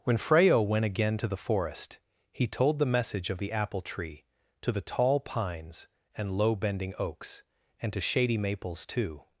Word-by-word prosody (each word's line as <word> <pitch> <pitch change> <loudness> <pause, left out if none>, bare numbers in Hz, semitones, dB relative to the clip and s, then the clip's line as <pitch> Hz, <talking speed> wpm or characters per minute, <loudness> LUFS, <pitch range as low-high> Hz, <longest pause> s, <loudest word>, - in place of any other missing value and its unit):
When 120 -2 +3
Freyo 155 - +7
went 110 +1 +2
again 110 +1 +1
to 115 - -1
the 100 -2 -4
forest, 95 -7 -2 0.3
he 125 - 0
told 145 +7 +2
the 150 - +4
message 115 -7 +1
of 95 - -2
the 100 +2 -5
Apple 105 -3 -2
Tree 80 -4 -7 0.4
to - - 0
the - - -3
tall 130 +3 +2
pines 85 - -5 0.3
and 100 -3 -4
low 110 +3 +3
bending 95 -2 -3
oaks, - - -5 0.4
and - - -4
to - - -2
shady 125 -2 +3
maples 100 -4 -3
too. 75 -4 -3
105 Hz, 180 wpm, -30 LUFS, 95-115 Hz, 0.4 s, Freyo